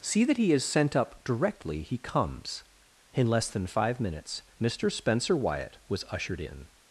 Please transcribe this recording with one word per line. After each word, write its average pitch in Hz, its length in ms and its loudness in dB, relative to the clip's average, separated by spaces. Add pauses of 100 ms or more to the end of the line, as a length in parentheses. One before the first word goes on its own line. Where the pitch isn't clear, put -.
"See 208 200 2
that 262 140 4
he 214 140 6
is 139 140 4
sent 147 300 2
up - 280 0
directly 117 600 -2
he - 160 -4
comes." - 640 -4 (500)
In 127 140 2
less 113 240 0
than 95 160 -2
five 113 320 0
minutes 82 420 -6 (180)
Mister 120 320 0
Spencer - 440 0
Wyatt 78 440 -2 (100)
was 98 220 -4
ushered 87 280 -6
in. 71 300 -10 (220)